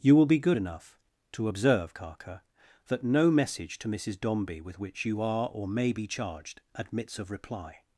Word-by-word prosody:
You 140 +1 +10
will 155 0 +10
be 160 +1 +5
good 175 +3 +3
enough 85 -6 -6 0.4
to 110 - -3
observe, 110 - +2
Carker, - - -13 0.5
that 125 0 -2
no 150 +7 +6
message 150 -4 +1
to - - -8
Missus 105 -1 -4
Dombey 100 -5 -3
with 90 +3 -14
which 100 +2 -6
you 110 -1 -2
are 110 +2 0
or 105 -2 -7
may 120 +4 +1
be 110 -2 -7
charged, - - -7
admits 115 0 -7
of 105 -2 -9
reply. 100 - -11
110 Hz, 190 wpm, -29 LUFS, 100-125 Hz, 0.5 s, You